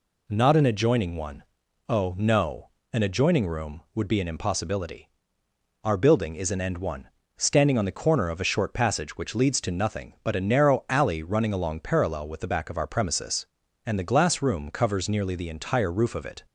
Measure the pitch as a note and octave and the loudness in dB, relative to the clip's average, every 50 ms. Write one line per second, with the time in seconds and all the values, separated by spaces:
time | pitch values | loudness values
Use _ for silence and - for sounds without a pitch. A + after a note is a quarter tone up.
0 | _ _ _ _ _ _ G#2+ G#2 A#2+ C#3 D#3 D#3 D3 B2+ A2 G2+ A2 A#2 B2 A#2+ | _ _ _ _ _ _ 0 4 4 6 6 6 6 4 4 2 2 2 2 2
1 | G2 E2+ E2+ E2 D#2 D2+ C#2+ D2 - _ _ _ _ _ _ _ _ - B2 G#2+ | 0 -2 -4 -6 -6 -8 -10 -14 -18 _ _ _ _ _ _ _ _ -2 0 0
2 | F#2 F2+ F2 F#2+ G#2+ A2 A2+ G#2 F2 D2+ C2 A#1+ - _ _ _ _ _ - A2+ | 0 -2 -2 0 2 4 4 4 2 0 -4 -10 -14 _ _ _ _ _ -2 0
3 | G#2+ G2 F#2 A#2+ C3+ E3+ F3+ D3 G2+ E2+ E2 D#2 D#2+ D2+ D2 D#2+ _ _ _ A2 | 0 0 2 2 2 4 4 2 2 0 -2 -4 -6 -8 -10 -14 _ _ _ -4
4 | G#2+ F2 A2 G2+ F2+ E2+ D#2+ D2+ - G#2 F#2 - - E2 G2 G2+ F2+ D#2+ - - | -2 0 0 0 0 -2 -6 -4 -4 -2 -2 -2 -4 -4 -4 -4 -4 -6 -10 -14
5 | - _ _ _ _ _ _ _ _ _ _ _ _ _ _ _ - A2 G#2 F#2 | -18 _ _ _ _ _ _ _ _ _ _ _ _ _ _ _ -2 -2 0 4
6 | G#2+ C#3+ D#3+ A2+ F2 D#2 D#2+ E2 F#2+ F2+ G2+ F#2 F#2 F#2+ F#2 E2+ F#2+ F2+ D2 C#2 | 6 6 6 6 2 -6 -6 -6 -4 -2 -2 -2 -2 -2 -4 -4 -4 -6 -6 -6
7 | - - _ _ _ _ _ - - - - D3+ C#3+ C#3+ C3+ A#2 G2+ F#2 - - | -12 -18 _ _ _ _ _ -4 -4 2 4 6 6 6 4 2 0 0 -4 -2
8 | - D#3 D#3+ C3 F#2 E2+ E2 F2 F#2+ - - - G2 - _ - A#2+ G#2+ F#2+ - | 0 2 2 2 2 -2 -2 -2 -2 -2 0 0 -2 -2 _ 0 0 0 0 -2
9 | D#2 D2 - - E2 - - A2 C3 C#3 C3 - - G2+ F2 F2+ G#2 A2 - - | -8 -10 -8 -8 -8 -6 0 0 0 2 0 -2 -4 -4 -2 -2 -2 -2 -4 -6
10 | C2 - - _ _ A2+ G2 F#2+ F#2+ G2+ A#2+ C#3 D3 D3 C3+ A#2+ - - C3 C#3 | -12 -12 -20 _ _ -2 -2 0 0 2 4 4 6 4 4 2 0 -2 0 0
11 | D3+ G#2+ E2+ D#2+ D#2 E2+ G2+ G#2+ A2+ G#2+ G2+ F#2 F2 D#2+ D#2+ D#2 - - D#3+ D#3+ | 2 0 0 -4 -4 -2 -2 0 0 0 0 0 -2 -2 -4 -6 -4 0 0 2
12 | A#2 E2+ D#2 D2+ D2+ D2+ D#2 - - F2+ F#2 E2 D#2 - E2 E2+ D#2 - - B2 | 2 0 -2 -6 -6 -8 -8 -8 -4 -4 -2 -4 -4 -4 -4 -6 -6 -2 -2 -2
13 | G#2+ E2+ - - A1+ A1+ - - - _ _ _ _ _ _ _ _ A#2+ G#2+ G2 | -2 0 -2 -4 -4 -4 -6 -6 -6 _ _ _ _ _ _ _ _ -4 -4 -4
14 | F2+ F2 A2+ C#3+ F3 F3+ - - C#3 C3+ G2+ D2+ D2 D2+ - - A#2+ G#2+ G2+ F#2+ | -2 2 2 2 4 2 0 0 0 -2 0 -2 -6 -10 -2 0 0 0 0 -2
15 | F2+ - G#2+ G#2 G2 F#2 F#2 E2+ F2+ E2 D#2 D#2 - - - B2+ G#2 F2 E2+ G2+ | -2 -2 -2 -2 -2 -2 -4 -4 -6 -8 -8 -10 -6 -2 0 0 0 0 2 0
16 | A#2+ A2+ - E2 C#2 A1+ - - - _ | 0 0 0 -6 -8 -8 -14 -14 -20 _